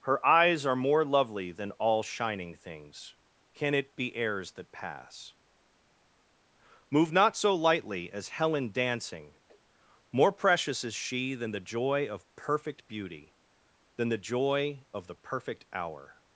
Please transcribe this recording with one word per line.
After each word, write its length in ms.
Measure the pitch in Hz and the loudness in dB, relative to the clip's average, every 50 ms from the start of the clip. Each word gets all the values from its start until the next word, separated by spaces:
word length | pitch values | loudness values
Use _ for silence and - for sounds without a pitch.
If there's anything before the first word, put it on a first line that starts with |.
Her 240 | - 135 135 139 - | 2 0 0 2 6
eyes 400 | 135 156 165 170 175 170 147 139 | 6 8 8 8 6 4 2 2
are 100 | 139 127 | 0 0
more 300 | 127 127 139 147 156 156 | 2 4 4 4 4 4
lovely 460 | 139 139 139 135 113 107 101 92 90 | 4 4 2 2 2 -2 -6 -6 -6
than 200 | 85 92 104 101 - | -6 -6 -8 -8 -4
all 280 | _ 104 113 110 110 | _ 2 4 4 2
shining 540 | 110 - - - 123 110 107 98 87 85 82 | 2 -4 -6 -4 -4 -4 -4 -6 -8 -10 -12
things; 600 | - _ 90 82 76 73 73 - - - - - _ _ _ _ _ _ _ _ | -16 _ -14 -14 -14 -14 -18 -18 -18 -18 -20 -20 _ _ _ _ _ _ _ _
can 220 | - 147 143 143 | -4 -2 0 0
it 200 | 139 135 - _ | 0 -2 -4 _
be 200 | - 127 123 - | -8 -8 -6 -4
airs 380 | 117 117 110 104 98 90 - _ | -4 -2 -2 -2 -4 -6 -8 _
that 180 | - - _ | -14 -16 _
pass, 640 | - - - 87 76 65 64 - - - - - _ _ _ _ _ _ _ _ _ _ _ _ _ _ _ _ _ _ _ _ _ _ _ _ _ _ _ _ - - _ _ | -14 -12 -10 -10 -10 -12 -16 -18 -18 -18 -18 -18 _ _ _ _ _ _ _ _ _ _ _ _ _ _ _ _ _ _ _ _ _ _ _ _ _ _ _ _ -20 -20 _ _
move 220 | 135 147 170 160 | 4 4 4 6
not 240 | 156 185 202 220 - | 6 6 6 6 4
so 160 | - - 208 196 | 2 2 2 2
lightly 580 | 165 156 160 165 165 - 101 101 90 87 - | 4 4 4 4 4 0 -6 -6 -6 -6 -6
as 180 | - 104 95 - | -8 -8 -8 -8
Helen 420 | - - 160 160 160 143 131 110 | -2 0 0 2 2 0 -2 -2
dancing; 640 | 92 127 123 123 120 117 - - 92 82 73 73 - _ _ _ - _ _ _ _ _ _ _ _ _ _ _ | -2 0 0 0 0 -2 -6 -10 -12 -14 -14 -18 -20 _ _ _ -20 _ _ _ _ _ _ _ _ _ _ _
more 200 | - 120 151 196 | 2 4 4 4
precious 520 | 190 - - 196 180 165 - 151 127 - - | 4 2 4 4 4 4 2 -4 -4 -4 -6
is 120 | 120 110 | -6 -8
she 400 | - - - 127 127 127 131 135 | -6 -8 -6 -4 -4 -4 -4 -6
than 160 | 120 117 110 | -6 -6 -4
the 80 | 104 101 | -6 -6
joy 500 | 92 92 110 117 127 135 139 143 143 104 | -8 -6 -4 -2 0 0 0 0 0 -2
of 160 | 104 92 _ _ _ | -6 -10 _ _ _
perfect 520 | - - - 147 147 - 156 135 - _ | -12 -4 -2 -2 -2 -2 -8 -10 -10 _
beauty, 480 | _ 110 107 98 90 82 76 76 _ _ _ _ _ _ _ _ _ _ _ _ _ _ | _ -8 -8 -8 -8 -10 -14 -16 _ _ _ _ _ _ _ _ _ _ _ _ _ _
than 120 | - 117 117 | -4 0 0
the 80 | 117 | 0
joy 680 | 107 95 - 120 123 135 139 139 143 143 147 143 135 131 _ | -2 -2 -4 -2 0 0 0 0 0 -2 -4 -6 -10 -16 _
of 160 | - 101 87 | -12 -12 -10
the 80 | - 87 | -10 -16
perfect 500 | _ _ - 135 127 - - 113 - - _ | _ _ -8 -8 -6 -6 -8 -10 -10 -12 _
hour. 500 | - 92 87 82 78 69 69 67 - _ _ _ _ | -8 -6 -6 -6 -8 -12 -16 -20 -20 _ _ _ _